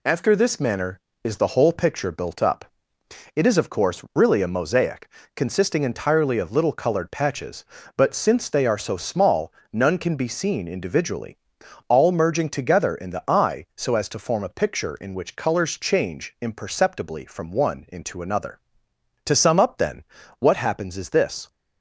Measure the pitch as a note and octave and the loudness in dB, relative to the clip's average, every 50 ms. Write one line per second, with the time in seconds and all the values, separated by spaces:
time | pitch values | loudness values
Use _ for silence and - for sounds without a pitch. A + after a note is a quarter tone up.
0 | _ C3+ D#3+ E3+ - A3 G#3+ F#3 A#3 B3 - - C#3+ A#2+ G#2 F#2+ F#2 F#2 F#2+ _ | _ 0 0 2 4 2 4 4 4 0 0 0 0 0 0 0 -2 -6 -6 _
1 | _ _ _ _ _ A2+ G#2+ - G2+ G2 - B2+ C#3 E3 E3 - F#3 D#3+ - - | _ _ _ _ _ -6 0 0 0 2 4 4 4 4 4 2 -2 -2 -2 -2
2 | - F#2 D#2+ - F2+ F2 E2 - A2+ F#2 - _ - _ _ _ _ _ _ _ | -6 -6 -4 -4 -6 -6 -2 0 0 0 0 _ -8 _ _ _ _ _ _ _
3 | _ _ - - - - _ D3 E3 B3 A3 F3 A#2+ - - - G2+ F2+ F2 - | _ _ -20 -20 -20 -6 _ 2 2 4 4 2 0 0 0 0 0 0 0 -4
4 | - - _ D3+ A3+ A#3+ D#3 G#2 F#2 F2 F2+ F2+ E2+ D#2 G#2+ B2+ B2 E2 D#2+ - | -14 -4 _ 4 4 4 4 2 2 0 -2 -4 -4 0 2 2 2 0 -4 -12
5 | - _ _ - - _ _ - C#3 A#2+ - - G3 - - D#3 C#3+ B2 A2+ - | -20 _ _ -20 -20 _ _ -4 -4 -2 0 0 0 0 0 -2 -2 -2 -4 -2
6 | - D3+ D#3 D#3+ D3+ C3+ B2 G#2+ F2+ E2+ G#2 C#3+ E3 D#3 - - - B2 G#2 F#2+ | 0 2 2 2 2 2 0 -2 -2 0 0 0 0 0 -2 -2 -4 -2 -2 -2
7 | E2+ - - - C#3+ C#3+ - - D#2 A#1+ - - - _ - - - - _ - | -4 -6 -4 -2 -2 -2 -2 -4 -12 -12 -14 -16 -20 _ -20 -20 -20 -10 _ 2
8 | C3+ C3+ - - - G#3+ A#3 A#3+ - - - C#3+ C3+ A#2+ G#2+ G2+ - - G2+ F2+ | 2 2 2 0 2 2 2 2 0 -2 0 0 2 2 0 -2 -2 -6 -6 -6
9 | - - - E3+ G3+ F3 G2+ D#2+ D#2+ - _ _ _ _ - A2 B2 D3 F3+ F3+ | -6 -6 0 2 4 4 4 0 -2 -8 _ _ _ _ 0 2 2 2 2 2
10 | - F3 E3 C3 C3 A#2 - - - G3+ F#3 A2+ F2 E2 F2+ F#2+ F2 F2+ F#2+ D#3 | -2 -2 -2 -2 -2 -4 -4 -4 -2 -2 -2 -2 -4 -6 -8 -8 -8 0 0 0
11 | E3+ - G2 C2+ G#1 G1+ - _ _ _ _ _ - - - - _ _ A#2+ C3 | 0 0 -6 -8 -8 -12 -16 _ _ _ _ _ -20 -20 -20 -20 _ _ 4 6
12 | D3+ F3+ F3+ E3 D#3+ E3 D#3 E3+ D#3+ D3 - D3 B2+ A#2+ E3 G3 E3 G#2 - - | 6 6 4 4 2 2 2 0 -2 -2 -4 -4 0 2 2 2 2 0 -4 -4
13 | F#2 F#2 E2+ F2+ - - D#3 G3+ E3+ F#2+ C#2+ C2+ E2+ _ _ - - C3 A#2+ G#2+ | -8 -8 -8 -6 -2 0 2 2 2 0 -2 -6 -12 _ _ -8 -2 0 0 0
14 | G2+ - - - - - A#2+ G#2+ G2+ F#2 _ - G#3 G#3 - - - E2 C#2+ - | 0 -4 -10 -12 -4 -4 -4 -2 -4 -6 _ -2 -2 -2 -2 -6 -6 -6 -8 -8
15 | - G2 F#2 F#2 F2 - _ - - D#3+ E3 F3+ E3+ D3+ - - - - - F#3 | -12 -10 -8 -8 -10 -10 _ -4 -2 0 2 2 0 -2 -4 -8 -2 0 0 0
16 | C3 F#2 D#2 C2+ - - _ _ A#2+ A#2 G#2+ - A2 G2 - - F#3 F#3 - - | 0 -2 -6 -10 -14 -16 _ _ -8 -8 -8 -8 -10 -10 0 0 0 0 0 -6
17 | F#2+ D#2 D#2+ D2+ - - - - F2 E2 F2+ A#2+ C#3+ A2+ D#2 - D#2+ _ F2+ F2+ | -8 -8 -8 -12 -12 -12 -12 -12 -10 -4 -2 0 0 0 -2 -6 -12 _ -14 -12
18 | D#2 - - F2+ F2 F#2 G#2 G2+ - B1 - _ _ _ _ _ _ _ _ _ | -12 -10 -10 -8 -6 -2 -2 -4 -4 -6 -14 _ _ _ _ _ _ _ _ _
19 | _ _ _ _ _ - C#3+ - - E3+ D#3+ F3+ A3+ B3+ - - F2 D2 B1+ - | _ _ _ _ _ 0 2 4 4 4 6 6 4 2 2 -4 -4 -4 -4 -12
20 | - _ _ - - - - _ A#2 D3 F#3 - C3+ A2+ G2+ - G2+ F#2 F2 G2 | -20 _ _ -20 -20 -20 -8 _ 2 2 4 4 0 -4 -4 -4 -8 -10 -8 -10
21 | F2+ - - D#3 - - - - - _ _ _ _ _ _ _ | -10 0 2 2 2 2 -4 -14 -14 _ _ _ _ _ _ _